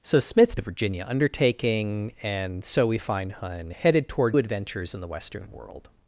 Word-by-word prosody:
So - - +4
Smith 235 0 +6
the - - -5
Virginia 95 -1 -5
undertaking, 120 -6 -1
and 95 -3 -5
so - - +6
we 115 0 -1
find 95 -3 -5
hun 85 -4 -11
headed 150 - +2
toward 115 +4 0
adventures 100 -7 -3
in 100 - -10
the 90 - -11
western 85 - -9
world. - - -19
105 Hz, 170 wpm, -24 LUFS, 95-120 Hz, -, Smith